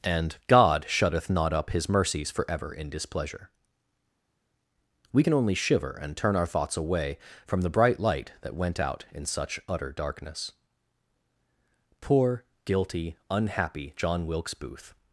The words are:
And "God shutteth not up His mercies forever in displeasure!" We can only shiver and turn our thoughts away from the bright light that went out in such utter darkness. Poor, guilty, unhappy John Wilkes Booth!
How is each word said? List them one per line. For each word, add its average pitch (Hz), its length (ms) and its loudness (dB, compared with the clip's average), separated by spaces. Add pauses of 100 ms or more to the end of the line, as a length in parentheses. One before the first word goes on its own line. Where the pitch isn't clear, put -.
And 82 340 0 (100)
"God 92 400 8
shutteth 82 420 0
not 85 240 2
up 80 180 -2
His 85 180 -2
mercies 92 420 0
forever - 420 -4
in 78 180 -10
displeasure!" - 600 -6 (1600)
We 131 100 6
can 156 140 4
only 113 220 2
shiver 90 360 0
and 73 260 -10
turn 101 200 2
our 87 100 2
thoughts 76 300 -2
away 80 420 -2 (260)
from 92 180 -2
the 87 80 0
bright 113 280 4
light 92 340 -2 (100)
that - 120 -10
went 87 240 -2
out 69 320 -4
in 73 140 -12
such - 420 -6
utter 71 240 -4
darkness. 76 640 -8 (1500)
Poor, 127 460 2 (200)
guilty, 92 520 -2 (120)
unhappy 92 680 -2
John 85 300 0
Wilkes 80 280 -4
Booth! - 400 -14 (180)